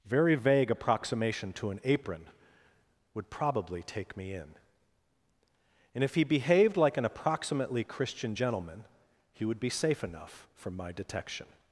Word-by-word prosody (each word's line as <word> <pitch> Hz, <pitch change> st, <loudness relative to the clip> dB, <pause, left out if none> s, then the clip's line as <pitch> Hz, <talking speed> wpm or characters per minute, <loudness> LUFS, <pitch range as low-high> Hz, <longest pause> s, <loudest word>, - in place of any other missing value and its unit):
very 155 Hz, +9 st, +5 dB
vague 135 Hz, -2 st, +4 dB
approximation 110 Hz, -3 st, -1 dB
to 105 Hz, -, -5 dB
an 100 Hz, 0 st, -8 dB
apron 130 Hz, -, 0 dB, 0.9 s
would -, -, -9 dB
probably 100 Hz, -, -2 dB
take 100 Hz, +2 st, -9 dB
me 95 Hz, 0 st, -9 dB
in; 80 Hz, -5 st, -12 dB, 1.4 s
and 125 Hz, -, -1 dB
if 135 Hz, -, 0 dB
he 160 Hz, -, +5 dB
behaved 175 Hz, -, +5 dB
like 150 Hz, -5 st, +4 dB
an -, -, +2 dB
approximately 130 Hz, -2 st, -1 dB
Christian 125 Hz, -4 st, -5 dB
gentleman 105 Hz, -8 st, -3 dB, 0.5 s
he -, -, -7 dB
would 110 Hz, 0 st, -2 dB
be 125 Hz, -, -1 dB
safe 155 Hz, +2 st, 0 dB
enough 80 Hz, -4 st, -11 dB
from 90 Hz, -, -10 dB
my 90 Hz, -1 st, -8 dB
detection. 85 Hz, -, -8 dB
115 Hz, 145 wpm, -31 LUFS, 95-140 Hz, 1.4 s, very